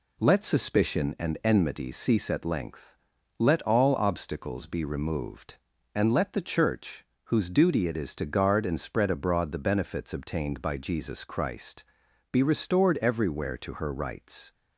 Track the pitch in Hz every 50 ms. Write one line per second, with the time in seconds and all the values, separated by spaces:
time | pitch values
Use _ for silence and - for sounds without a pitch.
0 | _ _ _ _ 107 123 180 202 - - - 139 - - - 107 90 - - 76
1 | 73 71 - - 82 82 78 - - 110 110 101 85 71 71 - 67 64 - -
2 | - - 117 104 - - 85 - - 82 82 73 62 52 - - - - _ _
3 | _ _ _ _ _ _ _ _ 113 127 160 - - 110 110 120 131 139 139 -
4 | 104 101 87 - - - - 73 - 73 64 65 - - - 85 78 71 73 71
5 | 76 80 80 71 60 53 53 - - - - _ _ _ _ _ _ _ _ 104
6 | 104 110 117 151 202 - - - 165 - - - 160 95 64 - - - - -
7 | _ _ _ _ _ - 123 113 90 87 90 139 165 180 151 113 90 82 76 78
8 | 71 64 - - 90 73 - 98 95 98 101 107 107 95 82 76 - - - 110
9 | 104 95 87 71 71 90 87 85 87 78 76 78 69 98 101 98 87 - - 73
10 | - - - 73 71 - - 85 73 71 71 69 - 80 73 69 67 - 87 80
11 | - - 60 - - - - - 78 65 58 57 - - - - - _ _ _
12 | _ _ _ _ _ _ - 127 135 147 151 - - - 185 185 190 185 160 -
13 | 113 120 117 113 110 87 73 73 73 67 64 - - - 65 - 78 73 69 67
14 | 71 64 53 50 _ - - - - - _ _ _ _ _